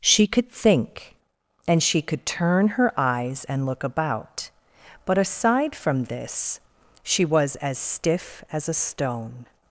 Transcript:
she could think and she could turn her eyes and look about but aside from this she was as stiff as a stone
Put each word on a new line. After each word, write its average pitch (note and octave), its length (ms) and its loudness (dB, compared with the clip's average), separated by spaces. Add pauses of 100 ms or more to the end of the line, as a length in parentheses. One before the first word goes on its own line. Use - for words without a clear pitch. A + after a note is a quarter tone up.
she - 220 6
could A#3+ 240 0
think - 640 2 (540)
and E3 160 4
she - 180 2
could - 240 -4
turn F3+ 440 2
her B3 280 2
eyes B2+ 500 -2
and C3+ 200 0
look C3 160 -4
about C3+ 680 -4 (560)
but F#3+ 140 2
aside A#3+ 560 0
from C3 300 0
this - 540 -8 (440)
she - 200 0
was D3+ 340 2
as C#3 200 -4
stiff - 760 -4
as D#3 160 -4
a E3 60 -2
stone A#2+ 720 -6 (240)